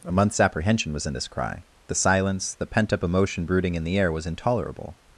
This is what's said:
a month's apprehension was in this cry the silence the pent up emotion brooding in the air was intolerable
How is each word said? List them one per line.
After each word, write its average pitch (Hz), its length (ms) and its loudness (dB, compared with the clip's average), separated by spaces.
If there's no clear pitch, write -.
a 87 80 -8
month's 98 280 2
apprehension 98 540 2
was 73 120 -4
in 76 80 -2
this 62 160 -6
cry 58 380 -6
the - 60 -4
silence 95 600 0
the - 120 -6
pent 107 260 0
up 101 100 0
emotion 92 420 2
brooding 90 300 2
in 82 80 -2
the 90 160 0
air 90 140 2
was 80 140 -4
intolerable - 720 -4